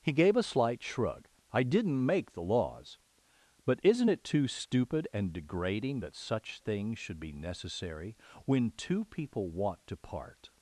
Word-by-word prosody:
He 160 - +2
gave 175 +8 +7
a 245 - +6
slight 120 - +2
shrug. - - -3 0.3
"I 120 - +5
didn't 135 - +3
make 130 - +2
the - - -9
laws..." - - 0 0.7
"But 130 - +4
isn't 235 +1 +7
it 195 - +2
too 145 -4 +3
stupid 125 +6 0
and 100 -5 -2
degrading 95 - -3
that - - -9
such 110 -1 -5
things 105 +1 -3
should 80 - -8
be 80 -1 -9
necessary 90 +4 -8 0.3
when 130 -4 +4
two 185 - -2
people 135 - -6
want 95 +2 -3
to - - -8
part - - -13
115 Hz, 165 wpm, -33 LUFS, 95-145 Hz, 0.7 s, gave